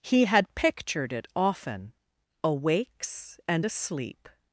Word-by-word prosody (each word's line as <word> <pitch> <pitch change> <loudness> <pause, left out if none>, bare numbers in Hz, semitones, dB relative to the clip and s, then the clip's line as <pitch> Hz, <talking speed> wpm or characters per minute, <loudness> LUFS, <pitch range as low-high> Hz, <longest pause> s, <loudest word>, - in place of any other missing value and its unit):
He 255 -1 +5
had 205 -4 +5
pictured 155 - 0
it 115 -2 -6
often, 170 - -1 0.5
awakes 160 - -1
and 170 +1 +2
asleep 155 - -4
165 Hz, 105 wpm, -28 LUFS, 135-205 Hz, 0.5 s, He